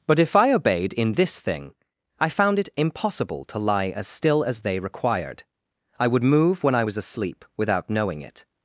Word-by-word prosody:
But 155 0 +4
if 165 +1 +3
I 245 +7 +7
obeyed 95 - +1
in 115 -1 0
this 185 +4 +1
thing, 70 -1 -6 0.5
I 155 +2 +2
found 200 +3 +2
it 200 - -2
impossible 160 - -3
to - - -11
lie 100 -2 0
as 100 +1 -6
still 150 -1 +2
as 125 -4 -3
they 95 -3 -3
required; 95 +1 -4 0.6
I 125 - +3
would 125 0 +1
move 155 +7 +3
when 135 -3 +3
I 115 - +3
was 105 -2 -3
asleep 105 - -3
without 110 +1 -1
knowing 105 -8 -2
it. 70 - -17
120 Hz, 195 wpm, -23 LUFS, 105-160 Hz, 0.6 s, I